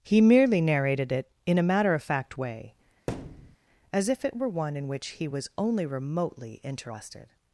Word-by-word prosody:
He 210 Hz, +1 st, +5 dB
merely 230 Hz, -3 st, +8 dB
narrated 135 Hz, -4 st, +1 dB
it 130 Hz, 0 st, -3 dB, 0.2 s
in 175 Hz, 0 st, +3 dB
a 175 Hz, -, +4 dB
matter 190 Hz, +1 st, +3 dB
of 155 Hz, -, -1 dB
fact 135 Hz, -3 st, -4 dB
way, 115 Hz, -3 st, -8 dB, 1.2 s
as 195 Hz, +3 st, +1 dB
if 265 Hz, +1 st, -1 dB
it 270 Hz, -3 st, -2 dB
were 260 Hz, +2 st, -2 dB
one 155 Hz, -8 st, -4 dB
in 140 Hz, -1 st, -7 dB
which 135 Hz, 0 st, -6 dB
he 160 Hz, -, -7 dB
was 140 Hz, -3 st, -6 dB
only 210 Hz, -2 st, 0 dB
remotely 135 Hz, -4 st, -6 dB
interested. 120 Hz, -5 st, -11 dB
150 Hz, 175 wpm, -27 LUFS, 135-195 Hz, 1.2 s, merely